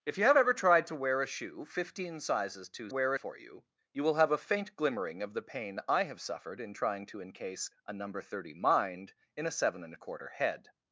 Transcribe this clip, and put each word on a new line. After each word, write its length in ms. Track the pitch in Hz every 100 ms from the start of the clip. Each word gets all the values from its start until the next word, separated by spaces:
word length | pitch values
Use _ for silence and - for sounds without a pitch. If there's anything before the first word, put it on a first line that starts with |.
If 140 | - 156
you 60 |
have 140 | 214 233
ever 180 | 247
tried 320 | 165 185 170 160
to 80 |
wear 260 | 156 131 131
a 60 | 131
shoe 360 | - 104 78
fifteen 560 | 151 - 180 - 175 160
sizes 500 | - 120 98 98 92
too 200 | - 107
wear 260 | 135 131
for 240 | 135 90 -
you, 260 | - 92 _ _ _
you 100 | 135
will 120 | 151 151
have 160 | 156
a 120 | 147
faint 320 | - 202 202 -
glimmering 460 | 147 113 87 85
of 100 | 104
the 100 | 107
pain 380 | 107 135 104 98 -
I 160 | -
have 160 | 170 104
suffered 400 | - 82 82 98
in 140 | 107
trying 320 | 98 113 101 98
to 160 | 104
encase 480 | 92 92 95 95 - _ -
a 60 |
number 280 | 101 101 98
thirty 320 | - 104 85
mind 600 | 78 123 156 98 90 98 _ _ -
in 80 | 160
a 60 |
seven 340 | - 120 90 82
and 80 |
a 40 | 80
quarter 300 | - 80 69
head. 400 | - 123 76 - _ _